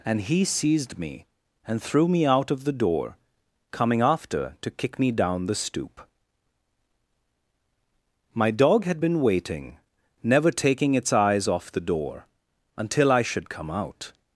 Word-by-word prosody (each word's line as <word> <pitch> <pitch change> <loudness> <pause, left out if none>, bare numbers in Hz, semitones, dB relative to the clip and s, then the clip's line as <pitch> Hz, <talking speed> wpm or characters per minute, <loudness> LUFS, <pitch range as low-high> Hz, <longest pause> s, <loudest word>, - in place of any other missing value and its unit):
And 110 -1 -1
he 170 - +1
seized 150 - 0
me 75 -6 -11 0.4
and 110 0 -4
threw 150 +4 +2
me 175 -3 +2
out 135 +1 +3
of 135 -3 -3
the 145 +1 -2
door, 110 -11 -2 0.5
coming 115 0 +1
after 155 +6 -1
to - - -6
kick - - -7
me 130 -1 +1
down 90 -4 -1
the 105 - -2
stoop. - - -6 2.3
My 110 -1 +2
dog 140 - +4
had 180 -3 -3
been 165 -2 0
waiting, 80 - -2 0.4
never 145 +8 +4
taking 140 -1 +1
its 125 -1 0
eyes 100 -1 +3
off 90 - -3
the - - -4
door, - - -5 0.5
until 130 +6 +2
I 125 -2 +5
should - - -5
come - - -10
out. - - -8
130 Hz, 150 wpm, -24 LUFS, 105-150 Hz, 2.3 s, I